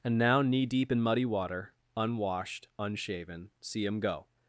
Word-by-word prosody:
And 120 -2 +2
now, 120 +4 +7
knee 130 -1 +4
deep 130 +1 +1
in 120 -2 +4
muddy 115 +2 +3
water, 95 -3 -3 0.2
Unwashed, 105 -4 -2
unshaven, 90 -3 -6
see 110 -1 -4
him 105 +1 -1
go - - -2
110 Hz, 160 wpm, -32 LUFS, 100-120 Hz, 0.2 s, now